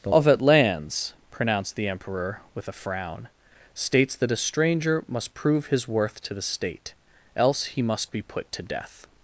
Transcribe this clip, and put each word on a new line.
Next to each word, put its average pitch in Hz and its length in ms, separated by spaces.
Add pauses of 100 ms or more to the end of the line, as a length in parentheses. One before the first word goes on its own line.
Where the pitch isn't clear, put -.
"The 98 100
of 151 120
Atlans," 120 840 (180)
pronounced 107 460
the 107 120
Emperor 95 520 (140)
with 104 120
a - 60
frown, 92 560 (460)
"states - 420
that 123 160
a 117 40
stranger 160 720
must - 280
prove 151 320
his 127 200
worth 110 360
to - 120
the 98 80
State, - 520 (420)
else 131 280
he - 180
must 110 280
be 107 120
put - 300
to - 100
death. - 460 (160)